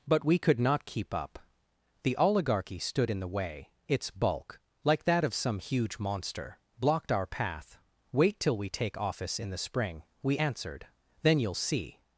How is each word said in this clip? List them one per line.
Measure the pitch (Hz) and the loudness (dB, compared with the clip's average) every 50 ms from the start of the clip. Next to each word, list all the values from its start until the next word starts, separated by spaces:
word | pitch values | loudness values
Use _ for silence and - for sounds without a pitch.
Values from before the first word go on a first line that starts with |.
| _ | _
But | 139 156 151 - | 2 2 2 4
we | 147 170 | 2 2
could | 175 - 165 139 113 | 4 4 4 4 4
not | 120 127 143 143 - | 4 2 2 0 -4
keep | - - 117 95 _ - | -6 -6 -6 -6 _ -4
up. | 85 71 - _ - - _ _ _ _ _ _ _ _ _ _ _ - | -6 -6 -6 _ -20 -20 _ _ _ _ _ _ _ _ _ _ _ -2
The | 135 120 | -2 2
Oligarchy | - 156 196 214 208 156 127 113 98 92 - 95 85 | 4 4 4 4 2 2 2 0 0 0 -4 -8 -6
stood | - - - 135 123 117 | -6 -2 0 0 2 2
in | 107 95 | 0 -4
the | 95 | -4
way. | 90 92 101 95 85 76 71 67 _ _ _ _ | -4 -2 -4 -4 -4 -6 -12 -14 _ _ _ _
Its | - 147 127 - - | -2 -2 -2 -2 -8
bulk, | - - 123 98 82 - - - - - _ _ _ _ _ | -2 0 2 2 2 0 -6 -12 -20 -20 _ _ _ _ _
like | 147 156 151 - | 2 2 2 2
that | - 170 175 160 | 2 2 2 2
of | 131 - | 0 -2
some | - - 131 107 95 | -2 -2 -2 -2 -2
huge | - - 135 127 117 104 - - | -2 -2 0 0 0 0 -2 -4
monster, | 101 98 101 95 90 - - - - - - _ _ _ _ - | -2 -2 -2 -2 -4 -8 -8 -8 -10 -10 -14 _ _ _ _ -2
blocked | 123 139 156 160 - - | 2 2 2 2 0 0
our | 123 101 95 | 0 0 0
path. | - - - 117 95 80 76 - - - - _ _ _ _ _ _ | -4 -4 -4 -4 -4 -4 -8 -12 -16 -20 -20 _ _ _ _ _ _
"Wait | - 127 160 208 208 _ | 4 4 4 4 4 _
till | - 165 123 | 0 0 0
we | 101 101 98 | 0 -4 -6
take | - - 120 101 - | -4 -4 -4 -4 -2
office | - 104 98 - - 92 85 - - | -4 -4 -4 -4 -4 -6 -6 -6 -6
in | - 98 | -6 -6
the | 92 | -6
spring," | 90 - - - 127 113 92 80 78 - _ _ _ - | -6 -8 -4 -2 -2 -2 -2 -4 -10 -14 _ _ _ -2
we | 135 139 | -2 0
answered. | 135 156 147 120 - - 87 71 65 - - _ _ _ _ _ _ | 0 0 -2 -2 -6 -8 -10 -10 -10 -14 -18 _ _ _ _ _ _
"Then | - 160 160 147 | 4 4 4 6
you'll | 120 101 85 | 2 0 -2
see." | - - - 160 120 85 - - _ _ _ _ | -2 -2 -2 -2 -2 -4 -6 -14 _ _ _ _